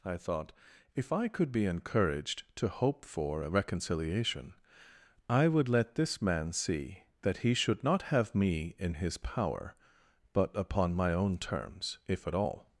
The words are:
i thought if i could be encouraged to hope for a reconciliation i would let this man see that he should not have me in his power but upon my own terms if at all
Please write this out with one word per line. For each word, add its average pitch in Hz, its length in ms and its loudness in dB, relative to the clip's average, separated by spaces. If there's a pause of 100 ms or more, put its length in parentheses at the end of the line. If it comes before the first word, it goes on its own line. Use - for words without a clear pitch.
i 90 140 -4
thought 80 340 -4 (440)
if - 160 -4
i 214 160 0
could 170 240 -2
be 113 140 2
encouraged 85 800 0 (140)
to - 100 -2
hope - 380 -2
for 76 380 -4
a 73 60 -6
reconciliation 85 1040 -2 (760)
i 135 180 4
would 156 220 4
let 117 260 2
this - 260 0
man 85 320 2
see 78 500 -2 (180)
that 98 160 0
he 120 160 2
should 117 300 0
not 165 200 2
have 120 320 0
me 85 420 2
in 87 180 -2
his 82 220 -4
power - 580 -4 (580)
but 98 220 2
upon 92 380 2
my 87 200 2
own 92 240 2
terms - 720 -6
if 92 200 -2
at 80 60 -2
all 90 340 -2 (140)